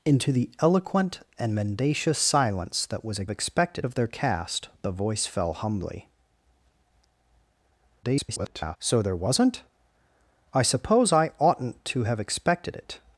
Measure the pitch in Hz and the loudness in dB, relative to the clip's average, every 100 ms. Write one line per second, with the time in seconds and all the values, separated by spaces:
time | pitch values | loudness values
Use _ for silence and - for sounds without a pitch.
0 | 160 139 147 127 120 - 160 185 185 196 | 4 4 4 0 0 2 4 4 2 0
1 | 185 - - - 117 107 104 101 139 147 | 0 -6 -18 -6 -2 0 -2 0 0 0
2 | - 151 - 143 120 95 92 - - 107 | 0 0 2 4 2 0 -4 -6 -6 -6
3 | 110 104 95 104 - - 175 - 127 127 | -6 -6 -6 -6 -2 0 0 -2 -4 -2
4 | 117 - 139 87 85 - - _ 104 92 | -2 -2 -2 -2 -4 -8 -10 _ -6 -2
5 | 104 104 - - 85 78 110 104 82 85 | -2 -2 -4 -2 -2 -2 -4 -4 -4 -10
6 | - _ _ _ _ _ _ _ _ _ | -16 _ _ _ _ _ _ _ _ _
7 | _ _ _ _ _ _ _ _ _ _ | _ _ _ _ _ _ _ _ _ _
8 | - 139 - - - - 80 - - 120 | -2 -2 -2 -6 -8 -6 -8 -6 0 0
9 | 101 87 95 - 254 - - _ _ _ | 2 -2 0 4 2 2 -18 _ _ _
10 | _ _ _ _ _ 135 120 127 - 226 | _ _ _ _ _ 0 2 -2 2 4
11 | 233 156 160 - 160 - 123 - - 131 | 6 4 2 2 2 2 -4 -8 -6 -2
12 | 117 113 - - - 175 - - - - | 0 -2 -4 -2 0 0 -4 -12 -16 -18
13 | _ | _